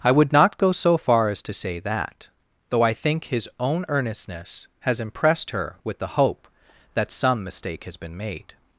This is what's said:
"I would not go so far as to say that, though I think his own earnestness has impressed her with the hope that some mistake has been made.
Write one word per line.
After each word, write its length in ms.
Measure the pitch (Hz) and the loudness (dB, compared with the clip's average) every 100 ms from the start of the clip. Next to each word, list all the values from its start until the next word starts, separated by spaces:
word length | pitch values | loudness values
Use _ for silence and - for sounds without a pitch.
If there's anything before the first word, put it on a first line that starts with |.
"I 80 | 123 | 6
would 220 | 139 147 | 4 6
not 240 | 147 185 - | 6 4 4
go 140 | 190 | 0
so 260 | 185 175 165 | 4 2 2
far 320 | - 117 110 | 4 2 2
as 140 | 104 | -2
to 100 | - | -4
say 260 | 107 95 87 | -4 -4 -6
that, 480 | 101 107 - _ - _ _ _ _ | -4 -4 -6 _ -20 _ _ _ _
though 100 | 120 | 2
I 140 | 117 | 2
think 300 | 113 151 160 | 2 -2 -2
his 220 | - 120 - - | -2 -4 -4 -4
own 260 | 127 165 180 | -2 -2 -2
earnestness 800 | 143 120 107 - 85 85 - - _ | -2 -2 -6 -8 -10 -10 -14 -16 _
has 220 | 127 117 | -2 -2
impressed 500 | 113 - 156 165 - | -4 0 0 0 -4
her 260 | 101 82 - | -4 -6 -8
with 160 | 110 - | -10 -6
the 160 | 95 - | -4 2
hope 320 | 131 - _ _ _ _ _ | 2 0 _ _ _ _ _
that 180 | 110 107 | -4 -2
some 320 | - 131 120 | 0 0 0
mistake 400 | 92 - 95 82 | -4 -8 -8 -8
has 140 | - - | -12 -12
been 180 | 85 | -12
made. 380 | 85 107 80 - _ _ | -10 -8 -10 -14 _ _